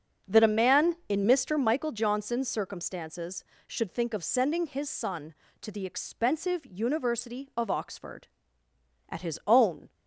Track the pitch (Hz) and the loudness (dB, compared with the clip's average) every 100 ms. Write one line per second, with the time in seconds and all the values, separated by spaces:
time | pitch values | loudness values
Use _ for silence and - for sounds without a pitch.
0 | _ _ - 220 220 214 240 277 330 330 | _ _ 4 6 6 6 4 6 4 0
1 | - 202 202 269 - 302 233 247 311 208 | -2 0 4 4 2 0 2 0 -2 -2
2 | 214 208 208 240 262 226 190 175 - 180 | 0 0 -2 -4 -2 -4 -4 -6 -8 -8
3 | 160 175 170 - _ _ _ - 208 - | -8 -8 -8 -8 _ _ _ -4 -4 -2
4 | 233 202 - 247 269 339 339 269 294 - | -2 -2 -2 0 0 0 -2 -4 -6 -6
5 | 214 170 151 - _ _ - 202 185 - | -4 -6 -10 -16 _ _ -10 -6 -6 -8
6 | - - 233 311 359 359 - 180 233 302 | -12 -2 0 0 -2 -4 -6 -4 -2 0
7 | 254 233 226 247 277 - 214 160 - - | 0 -2 -6 -10 -6 -4 -2 -2 -4 -12
8 | - - - _ _ _ _ _ _ _ | -12 -14 -18 _ _ _ _ _ _ _
9 | _ - 175 147 - 247 214 151 - _ | _ -6 -6 -6 4 6 6 0 -16 _